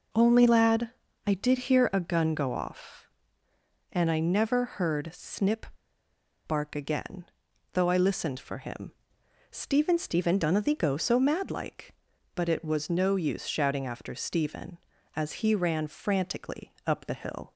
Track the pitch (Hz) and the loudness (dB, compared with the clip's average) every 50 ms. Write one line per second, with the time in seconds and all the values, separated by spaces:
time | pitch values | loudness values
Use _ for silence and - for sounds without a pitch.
0 | _ _ _ 220 233 240 240 240 240 233 233 226 226 226 226 226 233 226 _ _ | _ _ _ 4 6 6 8 8 8 8 6 6 6 4 4 2 -2 -6 _ _
1 | _ _ _ _ _ 208 196 190 - 247 262 254 - - 262 254 254 - - 190 | _ _ _ _ _ 0 0 2 2 2 2 2 2 4 4 4 4 4 2 -2
2 | 170 - 175 170 160 160 156 147 143 127 120 78 58 - - - - - - - | -2 0 0 2 2 2 2 0 -2 -2 -2 -4 -4 -6 -8 -14 -18 -20 -20 -20
3 | - _ _ _ _ _ _ _ _ _ _ _ _ _ _ _ _ _ - 175 | -20 _ _ _ _ _ _ _ _ _ _ _ _ _ _ _ _ _ -2 0
4 | 170 165 160 160 160 170 185 208 220 220 247 247 247 247 - - 180 165 151 147 | 2 2 2 2 2 2 2 0 0 0 0 -2 -2 -4 -4 -2 -2 0 0 -2
5 | 143 160 - - - - - - 202 190 220 - - - - _ _ _ _ _ | -4 -8 -14 -14 -16 -16 -4 0 0 0 0 -2 -6 -18 -18 _ _ _ _ _
6 | _ _ _ _ _ _ _ _ _ - 156 147 147 - - 147 139 - 156 123 | _ _ _ _ _ _ _ _ _ -4 -2 -2 -2 -4 -8 -8 -4 -4 -4 -4
7 | - - - 175 175 _ _ _ _ _ _ _ _ _ _ 185 180 175 180 185 | -4 -8 -12 -14 -14 _ _ _ _ _ _ _ _ _ _ 0 2 2 4 4
8 | 180 196 202 - - 156 131 - - - - 135 - - - - - - _ _ | 2 2 0 0 -4 -4 -6 -6 -8 -10 -10 -8 -8 -10 -10 -8 -10 -12 _ _
9 | _ _ _ _ _ _ _ _ _ _ - - - _ 277 285 302 - 339 339 | _ _ _ _ _ _ _ _ _ _ -14 -14 -4 _ 0 2 2 2 0 0
10 | - - - 170 175 170 175 196 175 156 180 208 208 294 302 - - 147 135 - | 0 -2 -2 0 2 2 2 2 2 2 0 2 2 0 0 0 0 0 0 -2
11 | - - 233 247 262 285 302 370 392 - - - 80 - _ - - - _ _ | 0 0 2 2 2 2 0 0 -2 -4 -6 -6 -6 -8 _ -14 -20 -20 _ _
12 | _ _ _ _ _ _ _ - 170 165 165 - - 156 156 151 - - 170 175 | _ _ _ _ _ _ _ -4 0 0 0 -2 0 -2 -2 -2 -2 -2 0 0
13 | 185 196 196 190 165 147 113 - - - - - 147 139 139 139 135 127 120 - | 2 2 0 0 0 -2 -2 -4 -6 -6 -2 0 0 0 0 -2 -4 -6 -8 -8
14 | - - 120 - - - - 170 156 147 - - - - 175 - _ _ _ _ | -10 -12 -10 -8 -8 -4 -2 -2 -2 -2 -4 -8 -10 -12 -14 -16 _ _ _ _
15 | _ _ _ - 156 151 - - - 214 220 190 175 170 160 160 156 151 - - | _ _ _ -6 -6 -4 -4 -2 0 0 2 2 0 0 0 -2 -4 -6 -8 -8
16 | - 208 196 190 180 185 - - - - - - - - _ _ _ - 151 - | -4 -2 0 0 -2 -2 -6 -10 -8 -10 -10 -10 -12 -18 _ _ _ -4 -2 -2
17 | - - 135 - - - - - - - _ | -4 -8 -8 -6 -6 -8 -8 -8 -12 -12 _